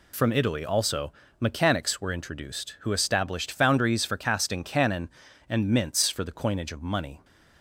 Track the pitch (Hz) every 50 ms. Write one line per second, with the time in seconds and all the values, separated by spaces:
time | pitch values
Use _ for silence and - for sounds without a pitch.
0 | _ _ - - 131 117 110 135 135 104 78 76 78 - 95 110 110 - - 73
1 | 71 73 _ - - _ _ _ 113 113 - - 165 165 135 87 - - - -
2 | 101 92 90 87 82 - 80 76 73 67 67 - - - - - - 110 101 92
3 | - - 110 95 98 90 92 87 - - - - 135 131 139 127 120 117 117 107
4 | - - 107 95 - 120 110 104 - - 101 90 87 - - 147 135 117 95 87
5 | 85 - - - - - - - _ - 117 113 104 98 113 127 95 76 - -
6 | - - - - 90 82 - - - 113 101 90 82 78 82 73 76 90 101 98
7 | 80 69 69 - _ _ _ _ _ _ _ _